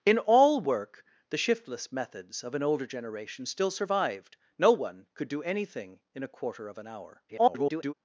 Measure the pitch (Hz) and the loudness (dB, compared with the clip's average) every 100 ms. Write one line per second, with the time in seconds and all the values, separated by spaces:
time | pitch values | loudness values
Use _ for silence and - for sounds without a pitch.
0 | - 226 - 240 285 294 143 117 104 - | 4 4 6 8 8 4 0 -2 -4 -16
1 | _ _ _ 156 - 226 - 120 - 131 | _ _ _ -4 0 0 -2 -10 -8 -6
2 | 120 104 92 - 123 139 147 147 131 127 | -6 -10 -14 -12 -8 -2 0 0 -2 -8
3 | 117 107 107 - 127 - 190 190 196 196 | -8 -10 -10 -10 -10 -4 -4 -2 -2 0
4 | 156 98 _ - _ - 190 214 107 92 | 0 -4 _ -20 _ 4 6 6 0 -8
5 | 104 - 139 147 156 202 202 123 95 95 | -20 -10 -6 -4 -4 -4 -6 -8 -12 -18
6 | _ 135 135 - 127 104 104 101 107 110 | _ -12 -12 -8 -8 -8 -12 -12 -14 -14
7 | 85 - _ 110 - 147 139 156 143 147 | -14 -18 _ 2 2 4 -2 -2 -6 -6